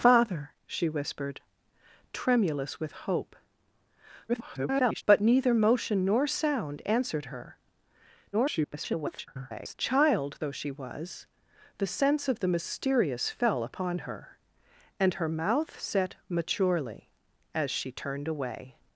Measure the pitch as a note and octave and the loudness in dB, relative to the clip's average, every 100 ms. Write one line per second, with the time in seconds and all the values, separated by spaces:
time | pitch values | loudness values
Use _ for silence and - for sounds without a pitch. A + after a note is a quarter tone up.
0 | A#3+ B3 A#3 D#3+ C#3+ _ _ - E3 D3+ | 8 6 4 -2 -8 _ _ -2 -2 0
1 | C#3+ - C#3 C#3 _ _ _ _ _ - | -4 -6 -6 -8 _ _ _ _ _ -20
2 | _ - - B3 F#3+ D3 C3+ - D#3 - | _ -4 2 4 2 0 -4 -4 -8 -6
3 | - E3+ - - _ _ _ _ _ _ | -2 -2 -2 -16 _ _ _ _ _ _
4 | - - - A#3+ - - C3+ C4+ B3 - | -20 -20 -4 -4 -4 -6 0 2 2 2
5 | - G3+ G#3+ B3+ B3+ A#3 G#3+ A#3+ - G3 | 4 6 6 4 4 4 4 4 2 0
6 | F#3 A3 C#4+ - D4+ C#4 D3+ C#3+ - A3+ | 2 2 0 -2 -2 -2 -4 -6 -2 0
7 | B3+ D3+ - B2+ - - _ _ _ _ | 0 -4 -6 -12 -12 -18 _ _ _ _
8 | - - _ G#3 C4+ - D3+ D3 - D#3+ | -20 -20 _ 0 0 0 -2 -4 -4 -4
9 | D3+ - - C3+ C3 G#2+ - - - C4 | -4 -6 -12 -12 -8 -10 -10 -8 0 2
10 | D4+ G3 C#3+ - D3 - C#3+ C#3 B2+ B2+ | 4 2 -2 -4 -6 -4 -8 -6 -8 -8
11 | E3+ - - _ _ _ - - G3 - | -8 -10 -18 _ _ _ -20 -4 -4 2
12 | C#4 D4 - B3 F3+ E3+ - - C4+ C4+ | 2 4 0 0 2 0 -2 -4 2 4
13 | E3 B2 - - A#3+ C3+ A#2 - F3+ F3+ | 2 0 -4 0 0 2 -2 -4 -2 -2
14 | - G#2+ - - _ _ _ - _ _ | -4 -8 -10 -20 _ _ _ -20 _ _
15 | F#3+ - D#3+ D#3+ E3 B3+ D#4+ - - G3 | 0 2 -2 -2 0 0 -2 -8 -2 -2
16 | F#3 - _ E3+ E3 - F#3 F3 B2 G#2 | -2 -6 _ -2 -2 0 2 2 -2 -10
17 | _ _ _ _ _ D#3+ C#3+ - C3+ - | _ _ _ _ _ -4 -2 -4 -8 -8
18 | C#3 C#3 D3+ D3+ B2+ A2+ B2+ - _ | -6 -4 -4 -4 -4 -6 -14 -20 _